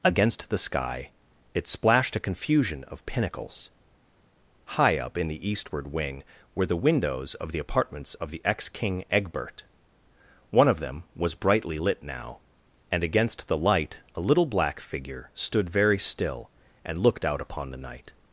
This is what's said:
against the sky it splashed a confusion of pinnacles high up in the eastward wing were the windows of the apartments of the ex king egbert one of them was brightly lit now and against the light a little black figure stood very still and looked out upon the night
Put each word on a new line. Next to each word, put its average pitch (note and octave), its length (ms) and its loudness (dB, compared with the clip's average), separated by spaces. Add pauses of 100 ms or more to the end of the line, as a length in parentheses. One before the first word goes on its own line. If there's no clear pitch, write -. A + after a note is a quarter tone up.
against G2 460 2
the G#2 80 0
sky B1+ 520 -2 (440)
it - 140 -2
splashed A#2+ 480 2
a G#2+ 60 0
confusion G2 680 0
of - 180 -14
pinnacles - 640 -4 (960)
high G#2 340 2
up B1 180 -6
in E2+ 120 0
the D#2 200 -4
eastward D2 440 -6
wing C#2 320 -4 (280)
were F#2 140 2
the F2 80 2
windows E2+ 600 0
of D#2+ 180 -8
the D#2 80 -2
apartments - 540 -2
of D#2 160 -8
the E2 140 -10
ex - 240 0
king F#2 400 -4
egbert F2+ 540 -2 (880)
one B2+ 160 8
of F#2 140 2
them C#2+ 240 -8 (100)
was E2+ 200 0
brightly F#2+ 440 2
lit F2 260 0
now C2 360 -10 (520)
and E2+ 140 2
against G#2 440 0
the E2 100 2
light E2 400 2 (160)
a - 80 -6
little D#3 240 4
black F2 340 0
figure C2+ 540 -10
stood G2+ 340 0
very G2+ 300 4
still C#2+ 520 -2 (360)
and E2 120 -4
looked A2 280 4
out D2 160 0
upon C#2 280 -8
the C2 80 -10
night B1+ 360 -14 (200)